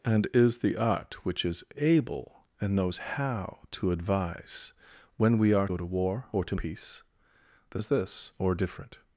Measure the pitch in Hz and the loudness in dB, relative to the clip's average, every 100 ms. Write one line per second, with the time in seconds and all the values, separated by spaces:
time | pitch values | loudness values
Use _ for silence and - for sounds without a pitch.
0 | - 110 104 123 120 117 104 - 113 98 | 4 2 4 4 4 4 -2 0 0 0
1 | - - 95 - 90 85 - - 151 165 | -4 -8 -6 -2 -2 -4 -10 -2 2 4
2 | 120 - - - _ _ 101 98 92 90 | 2 -8 -10 -20 _ _ 0 2 0 -2
3 | - - 139 113 - - - - 95 85 | -6 -4 -4 -4 -6 -12 -16 -4 0 0
4 | 87 98 87 - - - - _ - - | 0 0 0 -6 -10 -10 -12 _ -20 -20
5 | _ - 113 113 107 101 98 90 87 92 | _ 2 4 6 6 4 2 -2 -2 0
6 | 92 107 - 101 87 95 87 87 - - | 0 -2 -2 -4 -2 -4 -4 -8 -14 -16
7 | _ _ _ _ _ _ _ 98 107 135 | _ _ _ _ _ _ _ -8 0 -2
8 | 92 - - _ 95 90 92 - - - | 0 -6 -8 _ -2 0 -2 -4 -16 -20
9 | _ | _